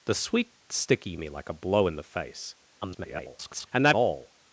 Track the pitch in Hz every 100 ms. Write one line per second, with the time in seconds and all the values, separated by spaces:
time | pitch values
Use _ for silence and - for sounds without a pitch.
0 | - 101 - 233 233 _ _ - - 127
1 | 101 85 78 71 - 82 90 101 92 76
2 | - 87 69 - - - _ _ 98 90
3 | 95 78 64 - - - - 127 147 151
4 | 117 69 - _ _